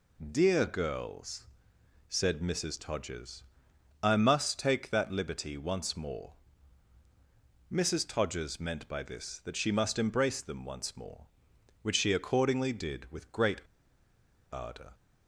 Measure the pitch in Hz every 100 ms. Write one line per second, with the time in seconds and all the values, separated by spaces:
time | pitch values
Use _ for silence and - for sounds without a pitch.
0 | _ - 76 117 190 175 98 95 80 65
1 | 57 50 - - - - _ _ _ _
2 | _ - 92 78 87 82 80 - - 76
3 | - 62 62 - - _ _ _ _ _
4 | 107 107 110 143 - - 139 131 - 110
5 | - 95 85 78 76 71 76 92 - -
6 | 73 60 - - _ _ - - _ -
7 | - _ _ _ _ _ _ 170 175 165
8 | - - 98 85 76 - 85 80 - 71
9 | 67 62 - - - - 110 104 107 -
10 | 110 120 135 - - 67 65 65 - -
11 | 50 50 - _ _ _ _ _ 107 -
12 | 107 113 - 127 131 131 131 110 82 65
13 | - 78 - - 110 - - _ _ _
14 | _ _ _ _ _ 65 60 - - -
15 | _ _